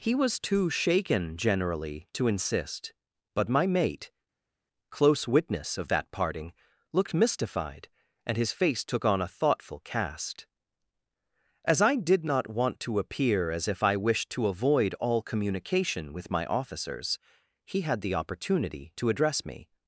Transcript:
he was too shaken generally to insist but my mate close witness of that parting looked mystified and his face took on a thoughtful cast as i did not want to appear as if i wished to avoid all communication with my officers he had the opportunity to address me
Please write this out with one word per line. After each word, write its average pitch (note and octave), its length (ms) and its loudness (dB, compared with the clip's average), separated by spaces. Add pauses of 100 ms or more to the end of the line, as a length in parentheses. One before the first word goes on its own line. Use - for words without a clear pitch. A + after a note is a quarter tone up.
he A#3 140 2
was C4 240 0
too G3 320 2
shaken A2+ 680 2
generally E2+ 760 0
to B2 140 0
insist G2 640 -2 (440)
but G2+ 120 2
my C#3 200 2
mate E3+ 420 0 (800)
close C#3+ 380 4
witness A#2 500 0
of E2+ 120 -6
that E2 200 0
parting E2 440 -4 (380)
looked F#3+ 220 0
mystified F#2 760 -2 (360)
and A2 120 -2
his A#2 140 0
face D#3+ 320 0
took - 220 -4
on G2 160 2
a F2 60 -2
thoughtful - 560 -2
cast - 640 -6 (1160)
as D#3 160 2
i A3+ 140 4
did F3 320 2
not C3+ 240 0
want A#2+ 300 0
to A2 180 -2
appear G2 540 0
as E2+ 160 -2
if G2+ 160 -2
i G2+ 120 4
wished G#2+ 360 0
to A#2 160 0
avoid A2 480 2
all A#2 260 0
communication G2+ 880 -2
with F2+ 200 -8
my E2 160 0
officers D#2 720 -4 (440)
he F#3+ 180 -2
had C3 200 -2
the F#2 140 0
opportunity E2 800 -2
to A#2+ 140 0
address C#3+ 360 0
me C2+ 240 -12 (180)